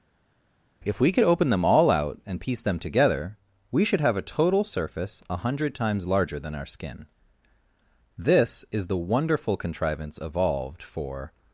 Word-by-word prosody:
If 105 +1 -3
we 135 +9 +5
could - - +5
open 170 -5 +4
them 90 -6 +2
all - - +7
out 75 0 0
and 95 -4 -7
piece 125 -3 -2
them 105 -6 -1
together, 95 +4 +1 0.3
we - - +3
should 210 - +1
have 120 -7 +3
a 95 - -2
total 185 +6 +2
surface 95 - -4
a 90 - -4
hundred 140 +7 -2
times 105 -7 -2
larger 90 -6 0
than 75 +2 -9
our 70 -1 -8
skin. - - -9 1.1
This - - +4
is 105 -4 -2
the 95 - -2
wonderful 115 - 0
contrivance 80 -3 -4
evolved 80 -2 -3
for 70 0 -9
95 Hz, 160 wpm, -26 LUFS, 80-125 Hz, 1.1 s, all